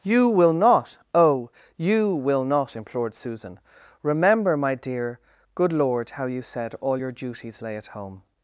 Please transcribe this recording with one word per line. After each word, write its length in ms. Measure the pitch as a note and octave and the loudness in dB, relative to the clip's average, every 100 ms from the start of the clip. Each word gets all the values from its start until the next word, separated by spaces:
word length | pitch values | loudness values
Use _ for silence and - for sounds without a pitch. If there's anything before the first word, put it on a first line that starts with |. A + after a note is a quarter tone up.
"You 260 | F#3+ A#3+ B3 | 2 4 4
will 240 | G3+ E3+ | 6 4
not! 440 | E3 A3 F#3 - - _ | 6 4 4 0 -20 _
Oh! 380 | E3+ E3 C3+ A#2 _ - - | 4 4 4 -4 _ -20 -4
you 380 | E3 A3 G#3+ | 0 2 0
will 280 | E3 C3 C#3 | 0 0 0
not!" 320 | C3 D3 C3+ | 2 0 -2
implored 380 | A2+ G#2+ B2+ A#2 | -8 -8 -4 -4
Susan. 460 | - B2 A2+ F#2+ F2+ _ - - _ | -6 -10 -10 -12 -16 _ -20 -20 _
"Remember, 560 | D3 D3+ F#3 A3 F#3+ D3+ | -2 2 4 4 2 0
my 160 | C#3 | -2
dear, 460 | C3+ C3 B2 A#2+ A#2+ _ _ _ | -4 -6 -6 -6 -8 _ _ _
good 200 | - F3+ | -2 0
lord, 440 | D#3+ C#3 A#2+ A#2 - | 2 2 0 -4 -6
how 80 | |
you 160 | C3 B2+ | -6 -6
said 320 | B2 B2 A2+ - | -6 -6 -8 -6
all 160 | C3+ C3 | -4 -4
your 160 | C3 | -6
duties 500 | B2 B2+ A#2 A#2 - | -8 -10 -10 -14 -12
lay 140 | A2+ G#2+ | -10 -10
at 120 | - | -12
home." 360 | G#2+ G2 G2 _ _ | -14 -12 -14 _ _